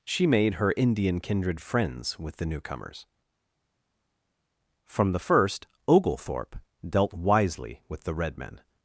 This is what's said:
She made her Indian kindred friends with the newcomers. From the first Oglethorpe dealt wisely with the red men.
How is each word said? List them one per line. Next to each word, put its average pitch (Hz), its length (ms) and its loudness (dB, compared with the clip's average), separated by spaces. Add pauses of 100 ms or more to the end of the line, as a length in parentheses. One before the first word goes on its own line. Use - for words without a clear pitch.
She - 240 0
made 107 280 4
her 101 200 2
Indian 104 440 2
kindred 90 420 -2
friends 71 560 -4
with 80 200 -10
the - 80 -4
newcomers. 69 600 -8 (1800)
From 98 280 0
the 90 80 -2
first 107 460 2 (220)
Oglethorpe 78 680 0 (320)
dealt 98 260 2
wisely 90 760 0
with - 160 -10
the 82 100 -4
red 80 260 -6
men. 58 240 -14 (240)